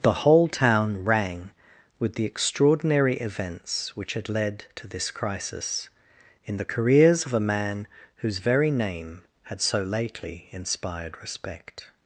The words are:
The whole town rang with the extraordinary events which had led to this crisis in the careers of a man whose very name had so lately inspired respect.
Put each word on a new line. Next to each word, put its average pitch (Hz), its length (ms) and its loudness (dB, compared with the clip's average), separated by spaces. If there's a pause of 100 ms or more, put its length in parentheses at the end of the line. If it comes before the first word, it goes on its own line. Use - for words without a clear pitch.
The 113 100 6
whole 165 340 6
town 107 580 2
rang 98 460 0 (480)
with 110 160 -2
the 113 100 -2
extraordinary 147 920 2
events 95 760 -8
which 101 200 -8
had 107 140 -6
led 104 360 -2 (100)
to - 120 -16
this 90 240 -6
crisis - 760 -6 (580)
in 104 100 -4
the 98 80 -4
careers 151 600 4
of 123 100 -2
a 113 40 4
man 104 480 -2 (300)
whose 104 220 -4
very 135 320 2
name 90 500 -4 (220)
had - 180 -10
so 104 220 0
lately 95 680 -6
inspired 87 720 -8
respect. - 680 -14 (140)